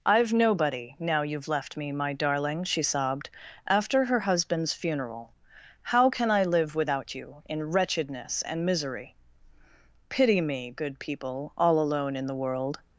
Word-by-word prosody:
"I've 225 +2 +5
nobody, 150 - +2
now 160 -3 +1
you've 150 0 -6
left 145 -1 -3
me, 145 -1 -5
my 145 0 -2
darling," 145 +3 -1
she 170 -3 0
sobbed, 135 0 0 0.4
after 215 +7 +3
her 245 -1 +2
husband's 170 -5 +1
funeral. 120 - -5 0.5
"How 245 +2 +5
can 240 -3 0
I 205 -2 +5
live 165 -4 +1
without 145 -4 -1
you, 145 +2 -13
in 155 0 -5
wretchedness 160 -9 0
and 165 +1 -4
misery! 150 -8 -2 0.9
Pity 230 -8 +4
me, 135 -6 -3
good 135 +1 -7
people, 140 0 -7
all 170 -2 +5
alone 145 -2 0
in 135 0 -4
the 135 -1 -5
world!" 130 +2 -3
150 Hz, 150 wpm, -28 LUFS, 140-175 Hz, 0.9 s, I've